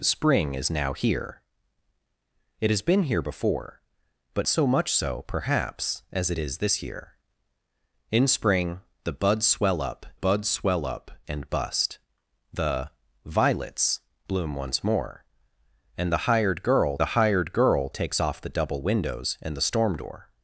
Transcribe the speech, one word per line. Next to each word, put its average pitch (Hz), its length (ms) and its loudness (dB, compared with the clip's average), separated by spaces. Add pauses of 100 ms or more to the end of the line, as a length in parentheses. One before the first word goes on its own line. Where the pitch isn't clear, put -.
Spring 95 540 2
is - 160 -2
now 71 220 0
here. 67 480 -2 (1160)
It 107 120 2
has 101 100 2
been 185 220 4
here 120 180 2
before, 73 600 -4 (520)
but 101 140 0
so 151 200 2
much 131 260 2
so, 65 340 -2
perhaps, - 840 -4
as 90 180 -2
it 85 80 0
is 76 200 -4
this - 260 -2
year. - 300 -10 (1000)
In 123 160 4
spring 90 540 0 (240)
the 80 80 -2
buds 104 340 2
swell 95 340 2
up - 340 -6
buds 104 360 0
swell 90 360 0
up 62 260 -8 (160)
and 73 220 -6
bust. - 500 -4 (540)
The 73 380 -2 (340)
"violets" 90 760 0 (280)
bloom 87 260 0
once 67 300 -4
more, 62 400 -2 (720)
and 87 160 0
the - 160 0
hired 107 340 2
girl 101 380 2
the 78 160 0
hired 104 360 4
girl 90 380 2
takes - 320 -4
off 76 200 0
the 73 80 -8
double 73 320 -2
windows 71 640 -2
and 78 140 -4
the 69 40 -6
storm 110 360 2
door. 62 340 -12 (120)